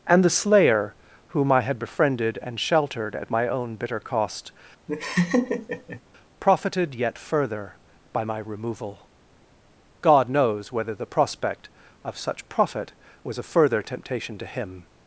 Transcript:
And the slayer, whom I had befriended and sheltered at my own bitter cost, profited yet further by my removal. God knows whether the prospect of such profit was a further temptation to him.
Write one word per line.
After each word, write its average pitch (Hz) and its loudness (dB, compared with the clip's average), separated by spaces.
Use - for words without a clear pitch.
And 180 6
the 175 6
slayer, 139 4
whom 139 0
I 131 6
had 117 -4
befriended 117 0
and 120 -10
sheltered 123 -2
at - -8
my 117 2
own 117 -4
bitter 113 -6
cost, - -4
profited 170 0
yet 117 -4
further 107 -4
by 117 -4
my 110 -4
removal. 107 -8
God 139 6
knows 120 0
whether 110 -2
the 110 -8
prospect - -2
of - -8
such - -8
profit - -2
was 120 -8
a 120 -8
further 120 2
temptation 113 -8
to 101 -10
him. 92 -10